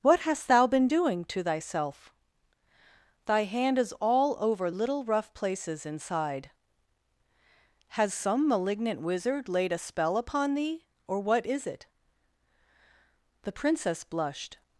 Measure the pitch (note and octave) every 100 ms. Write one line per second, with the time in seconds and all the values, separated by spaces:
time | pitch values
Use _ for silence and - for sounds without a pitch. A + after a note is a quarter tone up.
0 | C4+ F4 D#4+ D4+ - B3 B3 C4 B3+ D#4+
1 | E4+ F3 E3+ F#3 F3 D#3 - E3+ D3 -
2 | - _ _ _ _ _ _ _ - _
3 | _ _ - G#3+ G3+ A#3 C4 C4 A#3 -
4 | G#3+ B3 C#4+ - A3 G#3 F3+ F3 A#3+ C#4+
5 | A#3 G#3+ G#3+ - G3 F#3+ - D#3 D3+ D3+
6 | - E3+ D3+ C#3 C#3 _ _ _ _ _
7 | _ _ _ _ _ _ _ _ _ -
8 | G#3 - G3 A#3 D4+ G#3+ F#3 G#3 A#3 F#3
9 | D#3+ F3+ A#3 C#4+ B3 F3+ F#3 E3+ - -
10 | D#3+ G#3 A#3+ C#4+ C#4+ C#4+ D4+ D#4+ _ _
11 | - G3 G3+ A#3 - C4+ F#3 - - _
12 | _ _ _ _ _ _ _ _ _ _
13 | _ _ _ _ G3+ - D4 D#4+ G3 E3
14 | - E3 D3 C#3+ - - _